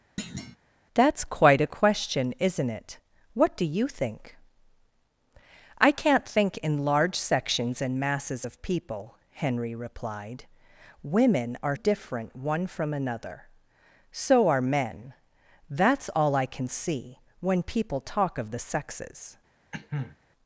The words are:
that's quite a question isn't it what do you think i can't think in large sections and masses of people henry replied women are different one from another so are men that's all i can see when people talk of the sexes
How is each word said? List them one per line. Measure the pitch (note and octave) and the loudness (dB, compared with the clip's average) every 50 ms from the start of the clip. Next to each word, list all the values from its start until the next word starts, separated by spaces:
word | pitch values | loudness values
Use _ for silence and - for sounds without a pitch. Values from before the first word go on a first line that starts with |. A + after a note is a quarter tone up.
| _ _ _ - - - - - - - - _ _ _ _ _ _ _ _ | _ _ _ -12 -12 -10 -12 -12 -12 -12 -20 _ _ _ _ _ _ _ _
that's | - B3 D4 - - - | 4 4 4 4 0 -6
quite | - - - E3 D3 C#3 C3 | -6 2 6 8 8 8 6
a | D3 - | 2 -2
question | - - - G#3 G#3 - - - - C#3+ B2+ B2+ A#2+ _ | 0 2 4 4 4 2 -4 -4 -2 -2 -2 -2 -2 _
isn't | F3+ F#3+ - - C#3 A#2+ | 0 0 0 0 -2 -2
it | A2 - - - - - _ _ _ _ _ _ _ | -4 -6 -12 -16 -20 -20 _ _ _ _ _ _ _
what | A3 D4 F4 - | 2 2 2 2
do | - F3+ | -2 -4
you | D#3 D3 G3 B3+ | -2 0 -2 -2
think | C#4 - - C3 A2+ G#2+ - - - - - - _ _ _ _ _ _ _ _ _ _ _ _ _ _ _ _ _ _ - _ _ - - - - - - | -2 -2 -4 -4 -4 -4 -10 -18 -20 -20 -20 -20 _ _ _ _ _ _ _ _ _ _ _ _ _ _ _ _ _ _ -20 _ _ -20 -20 -20 -20 2 4
i | - C#4 | 4 4
can't | D4 - - D#4 C#4 A#3+ - | 4 4 4 4 4 4 2
think | - - G#3+ G#3 F#3 - - | 2 0 2 2 2 -2 -2
in | - D#3 D3+ C#3+ C#3+ | -2 0 0 2 2
large | C#3+ C#3+ D3 D#3+ F3+ F3+ | 2 4 4 2 2 0
sections | - - - E3 C3 - - - - A#2+ A#2+ B2 - | -2 0 2 2 2 2 0 -2 -2 -2 -2 -2 -2
and | C#3 B2+ B2+ C3 | -2 -2 -2 -2
masses | C#3 C#3+ C#3+ C#3 - - C#3 A#2+ | -2 -2 -2 -4 -4 -6 -6 -6
of | - A#2+ - _ | -6 -10 -10 _
people | - - F#3 D#3+ _ - A2+ G2+ G2 A#2+ - _ _ _ | -4 -4 -4 -4 _ -6 -10 -10 -10 -14 -20 _ _ _
henry | _ - - C3+ B2 A#2+ A#2 A#2 A#2 | _ -4 -2 -2 -2 -2 -4 -6 -6
replied | A2+ A#2+ A#2 _ - - A2+ G#2 G#2 G#2 G#2+ B2 C3 - - - _ _ _ - _ - - - _ - | -8 -10 -12 _ -8 -8 -8 -8 -8 -10 -12 -14 -16 -18 -20 -20 _ _ _ -20 _ -20 -20 -20 _ -8
women | C#3+ D#3 G#3+ B3+ B3+ F#3+ B2+ A#2 A#2+ A#2+ - | 0 2 4 4 4 4 2 0 -4 -8 -4
are | - D3 | -4 -4
different | C#3+ - - G#3 G#3 - - - C3 A#2 A2+ - _ | -4 0 0 0 0 0 -4 -8 -8 -8 -8 -10 _
one | B2+ C3 D3 D3+ E3+ F#3 | -8 -4 -4 -2 -2 -4
from | F#3 - - D#3+ D3+ | -6 -4 -6 -4 -4
another | D3 C#3+ C#3 B2+ A#2 A2+ - F#2+ D#2+ - - - - _ _ _ _ _ _ _ _ _ _ _ | -2 -4 -4 -4 -4 -6 -8 -12 -14 -14 -18 -20 -20 _ _ _ _ _ _ _ _ _ _ _
so | - - - - - B3 A3 E3+ | -10 -8 2 4 6 6 6 4
are | C#3+ C3 | 4 2
men | B2+ B2+ C#3+ C#3+ C3 A2 F#2 F2 A#2 C#3 - _ _ _ _ _ _ _ _ _ _ - | 2 2 0 0 0 -2 -6 -12 -16 -18 -20 _ _ _ _ _ _ _ _ _ _ -10
that's | C#3+ C#3 F3+ A#3 C#4 C#4 - - | 0 2 4 4 2 0 -4 -4
all | - D#3+ D3+ D3 C#3 | 0 2 2 2 2
i | C#3 C3 | 0 -2
can | C3 - - C3 | -2 -4 -6 -6
see | B2+ - - - F3+ D#3+ B2 G#2+ B2 B2+ _ _ _ _ _ | -4 -4 -4 -2 -2 -4 -4 -6 -12 -18 _ _ _ _ _
when | - F#3 F#3+ F3+ | -2 0 0 0
people | E3+ - - A3+ G#3+ - - C3+ | -2 -2 -2 -2 -2 -2 -4 -6
talk | - - - G#3 G3 E3+ - | -6 -4 0 0 0 0 0
of | - A2+ G#2+ | -6 -6 -6
the | A2 A#2+ | -6 -8
sexes | - - - D3+ - - - - - - - - - - - _ _ _ _ _ _ _ - - - _ D3+ C#3+ A#2+ F#2+ - _ _ _ _ _ _ | -8 -4 -6 -6 -6 -6 -12 -12 -12 -12 -14 -16 -16 -16 -18 _ _ _ _ _ _ _ -16 -16 -12 _ -6 -6 -6 -8 -12 _ _ _ _ _ _